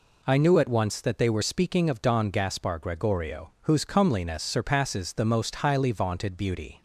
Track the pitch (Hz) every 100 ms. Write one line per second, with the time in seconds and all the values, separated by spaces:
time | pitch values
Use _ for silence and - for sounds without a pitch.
0 | _ _ - 135 156 180 127 117 107 -
1 | 123 - 117 107 - - 180 180 170 117
2 | 127 117 107 101 95 - 101 82 92 82
3 | 110 92 78 69 - _ - 156 - 202
4 | 196 107 85 80 - 127 - 139 135 101
5 | 90 - 110 113 110 - 147 139 135 107
6 | 95 90 101 90 98 87 78 -